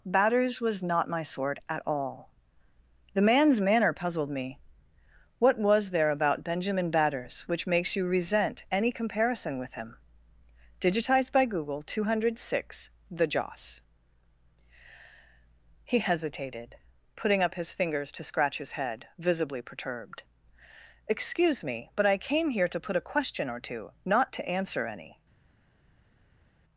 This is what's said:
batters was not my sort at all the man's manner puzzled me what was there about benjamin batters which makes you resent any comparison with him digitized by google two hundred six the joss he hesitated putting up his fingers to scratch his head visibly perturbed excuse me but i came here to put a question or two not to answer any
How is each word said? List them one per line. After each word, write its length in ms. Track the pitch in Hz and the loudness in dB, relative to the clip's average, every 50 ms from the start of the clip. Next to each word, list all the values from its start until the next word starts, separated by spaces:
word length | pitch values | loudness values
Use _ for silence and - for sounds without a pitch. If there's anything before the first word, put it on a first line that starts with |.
| _ | _
batters 540 | 185 180 190 202 220 240 247 254 254 240 - | 0 2 4 4 4 4 4 2 2 -2 -2
was 220 | 233 226 214 185 | -2 -2 -2 -2
not 300 | 185 175 170 170 - - | 0 2 2 0 0 0
my 100 | 170 165 | -4 -4
sort 380 | 156 - - - 135 139 139 - - - | -2 -4 -2 -2 -2 -2 -4 -6 -6 -6
at 140 | 160 - - | -6 -4 -2
all 460 | - 156 143 139 127 123 131 - _ _ _ _ _ _ _ _ _ _ _ _ _ _ _ _ _ _ | -2 -2 -2 -2 -4 -6 -10 -18 _ _ _ _ _ _ _ _ _ _ _ _ _ _ _ _ _ _
the 80 | 196 | 4
man's 400 | 202 214 240 269 302 302 269 214 | 6 6 6 6 6 6 6 6
manner 320 | 190 190 214 233 220 170 151 | 4 4 4 6 4 4 2
puzzled 380 | - 175 175 165 165 147 139 | 0 -4 -2 0 -2 -2 -2
me 280 | 143 135 127 131 135 - - - - - _ _ _ _ _ - _ - - _ _ | -4 -6 -6 -8 -10 -16 -20 -20 -20 -20 _ _ _ _ _ -20 _ -20 -20 _ _
what 220 | _ 233 262 - - | _ 4 4 4 4
was 320 | 208 202 208 214 208 190 | 4 4 4 4 2 0
there 180 | 180 165 156 151 | 2 2 2 2
about 340 | 147 147 151 147 139 - - | 2 2 2 2 2 2 -2
benjamin 460 | 170 170 180 180 202 196 190 180 165 | -4 -2 -2 0 0 0 0 0 2
batters 520 | 160 160 151 151 143 127 123 123 - - | 2 4 4 2 2 -2 -6 -6 -8 -8
which 260 | - - 170 170 - | -4 -4 -4 -2 0
makes 280 | 185 175 175 180 - - | 0 0 0 0 0 -2
you 120 | 196 185 | -2 0
resent 580 | 180 180 185 170 - 208 214 196 151 - - - - | 2 2 2 2 2 2 2 0 0 -4 -8 -6 -4
any 200 | 180 196 220 240 | -2 0 0 0
comparison 680 | 240 - 233 214 - 208 220 240 247 - - 160 139 127 | -2 -2 -6 -4 0 0 0 0 0 -2 -2 -4 -4 -6
with 160 | 127 - - | -8 -8 -10
him 240 | 117 113 113 123 - - - - - - - _ - - - - - - - - - | -12 -12 -12 -14 -20 -20 -20 -20 -20 -20 -20 _ -20 -20 -20 -20 -20 -20 -20 -10 0
digitized 500 | - 185 180 226 220 - 269 262 254 - | 0 2 2 2 0 2 2 2 2 2
by 140 | - 269 262 | 2 2 2
google 380 | 233 214 170 147 147 139 147 147 | 2 0 -4 -4 -4 -6 -6 -6
two 200 | - - 214 214 | -6 -4 -2 0
hundred 360 | 208 226 220 214 233 226 - | 0 0 0 0 0 0 0
six 500 | - - 160 107 - - - - - - _ _ _ _ | -2 0 0 -2 -4 -4 -6 -6 -6 -6 _ _ _ _
the 160 | 175 160 170 | 0 0 0
joss 540 | 151 160 139 - - - - - - - - _ _ _ _ _ _ _ _ _ _ _ _ _ _ _ _ _ _ - - - - - - - - - - - - - - _ _ _ _ _ _ - _ _ | 2 2 -2 -2 -4 -8 -8 -6 -6 -8 -10 _ _ _ _ _ _ _ _ _ _ _ _ _ _ _ _ _ _ -20 -20 -20 -20 -20 -20 -20 -20 -20 -20 -20 -20 -20 -20 _ _ _ _ _ _ -20 _ _
he 160 | - - 233 | -2 0 0
hesitated 760 | - 180 175 156 160 151 - - 139 131 127 117 120 - - - _ - _ _ _ _ _ | 2 2 0 0 0 -4 -4 -6 -8 -8 -8 -10 -12 -12 -18 -20 _ -20 _ _ _ _ _
putting 280 | - - 208 202 190 180 | -4 0 2 2 4 2
up 100 | 175 - | 0 0
his 180 | 180 170 - | -2 -4 -4
fingers 400 | - - 185 165 151 143 143 - - | -2 -2 -2 0 0 -2 -2 -4 -6
to 100 | - 156 | -6 -8
scratch 340 | - - 170 147 139 - | -2 0 2 2 2 0
his 140 | - 143 - | -2 -4 -4
head 360 | - - 139 123 113 120 - - _ - | -2 -2 -4 -4 -6 -8 -12 -20 _ -4
visibly 420 | 165 180 175 160 160 135 143 123 | 0 0 0 0 0 -2 -4 -8
perturbed 640 | 120 - 131 - - 139 123 120 107 - - - - _ _ _ _ - - - - - - - - - - _ _ | -8 -10 -12 -8 -8 -6 -8 -8 -10 -14 -16 -20 -20 _ _ _ _ -20 -20 -20 -20 -20 -20 -20 -20 -20 -20 _ _
excuse 560 | - 220 - - - - - 349 339 277 - - | -4 0 2 2 2 4 4 4 4 4 2 -2
me 280 | 143 120 113 - - _ | -4 -6 -6 -8 -8 _
but 120 | - 202 | 2 2
i 100 | 202 196 | 2 2
came 320 | 190 - - 285 311 330 | 0 -2 -2 0 0 0
here 200 | 302 247 208 180 | 0 0 0 -2
to 120 | 175 - 180 | 0 -2 -6
put 160 | - - 190 | -6 -2 -4
a 160 | 175 - - | -4 -4 -2
question 380 | - - 262 - - - 156 131 | -4 -2 -2 -2 -4 -4 -6 -6
or 100 | 120 120 | -6 -8
two 320 | - - 127 113 98 - _ _ _ | -8 -8 -8 -8 -10 -12 _ _ _
not 260 | 180 196 240 269 - | 2 2 2 2 0
to 160 | - - - | -4 -8 -6
answer 380 | - 175 190 196 - - 135 117 | -4 -4 -2 -2 -2 -2 -2 -4
any 340 | 113 107 92 73 73 - _ _ _ _ _ _ _ _ _ _ _ _ _ _ _ _ _ _ _ _ _ _ _ _ _ _ _ _ _ _ _ _ | -4 -8 -12 -16 -20 -20 _ _ _ _ _ _ _ _ _ _ _ _ _ _ _ _ _ _ _ _ _ _ _ _ _ _ _ _ _ _ _ _